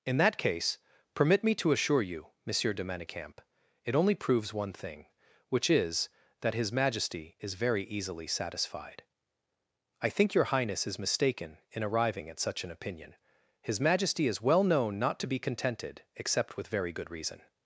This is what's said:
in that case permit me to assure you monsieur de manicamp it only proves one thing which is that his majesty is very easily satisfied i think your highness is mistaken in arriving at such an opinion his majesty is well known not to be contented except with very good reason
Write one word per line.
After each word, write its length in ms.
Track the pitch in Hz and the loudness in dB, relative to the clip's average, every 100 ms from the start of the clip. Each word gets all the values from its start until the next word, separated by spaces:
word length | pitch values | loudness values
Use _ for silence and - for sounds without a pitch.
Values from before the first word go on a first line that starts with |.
in 140 | - 127 | 0 4
that 200 | 190 - | 4 4
case 420 | 110 85 - - _ _ _ | 0 0 -4 -6 _ _ _
permit 300 | - 151 202 | 2 6 6
me 100 | 220 | 4
to 160 | 214 165 | 2 2
assure 300 | 131 - 143 | 2 4 2
you 300 | 95 82 - _ | 2 -6 -10 _
monsieur 280 | - 104 117 | -4 0 0
de 100 | 98 | -2
manicamp 560 | 92 90 85 87 78 - _ _ _ _ | -4 -6 -8 -10 -12 -16 _ _ _ _
it 100 | - | 0
only 200 | 131 190 | 4 4
proves 380 | 190 - 120 104 | 2 2 2 2
one 200 | 104 101 | -4 -4
thing 340 | - 92 76 - _ _ _ _ | -6 -10 -10 -18 _ _ _ _
which 200 | 123 - | 0 4
is 400 | 151 85 82 - _ _ _ | 4 2 -2 -6 _ _ _
that 140 | 117 | -2
his 160 | 110 107 | 0 -2
majesty 640 | 123 135 120 - 85 80 _ | 2 0 0 -4 -6 -12 _
is 140 | 104 | -10
very 300 | 92 120 107 | -2 0 0
easily 420 | 98 104 92 82 | -2 -6 -4 -8
satisfied 760 | 82 - 85 85 - 80 73 - _ _ _ _ _ _ _ _ _ _ | -6 -4 -4 -4 -6 -6 -12 -16 _ _ _ _ _ _ _ _ _ _
i 80 | 117 | -2
think 240 | - 208 | 2 4
your 120 | 175 | 4
highness 420 | - 131 120 95 - | 2 2 0 -2 -4
is 100 | 98 | -4
mistaken 600 | 98 - 135 - 80 78 _ | -4 2 2 0 -10 -12 _
in 120 | 110 | -6
arriving 480 | 107 113 117 98 80 | -2 2 0 -2 -10
at 80 | 80 | -4
such 240 | 107 - | -4 -4
an 80 | 90 | -8
opinion 440 | 82 107 82 76 - _ _ _ _ | -8 -8 -8 -14 -20 _ _ _ _
his 180 | - 107 | -6 0
majesty 460 | 147 180 190 - | 2 2 0 0
is 160 | 139 98 | 0 0
well 220 | 117 170 | 4 4
known 340 | 202 156 113 101 | 6 4 2 0
not 220 | 127 - | -2 -2
to 80 | 131 | -4
be 100 | 131 | -2
contented 640 | - 123 127 117 73 - _ | -4 -2 -2 -2 -8 -12 _
except 420 | - - - - - | -10 -2 0 -2 -6
with 100 | 95 | -4
very 240 | 104 90 | -2 -2
good 200 | 82 80 | -4 -8
reason 320 | 82 76 - _ _ | -8 -8 -10 _ _